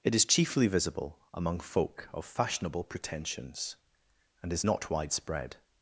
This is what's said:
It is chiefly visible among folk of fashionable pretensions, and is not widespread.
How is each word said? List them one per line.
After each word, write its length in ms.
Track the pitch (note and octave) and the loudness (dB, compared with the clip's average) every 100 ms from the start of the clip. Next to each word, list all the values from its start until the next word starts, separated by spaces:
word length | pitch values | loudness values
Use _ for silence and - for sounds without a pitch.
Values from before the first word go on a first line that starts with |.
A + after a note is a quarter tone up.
It 120 | - | 4
is 100 | A2+ | 4
chiefly 400 | - - E3 - | 6 4 4 4
visible 540 | A#2 F#2+ - - C#2+ - _ | 4 4 2 -2 -6 -8 _
among 280 | - E2+ E2+ | -2 -2 -2
folk 500 | - F#2+ D#2 - - | 0 2 2 -4 -10
of 140 | - | -10
fashionable 600 | - - A#2 - F2 E2+ | -6 0 0 0 -2 -4
pretensions, 880 | - F2+ - D#2+ D#2+ - C2 C2 - - _ _ _ _ _ _ | -6 -8 -6 -6 -6 -8 -10 -8 -10 -10 _ _ _ _ _ _
and 100 | F2 | -4
is 140 | E2 | 0
not 280 | G#2 G#2+ - | 2 0 0
widespread. 680 | D#2 D2+ - - D#2 B1+ - _ _ | -2 0 -4 -4 -6 -6 -12 _ _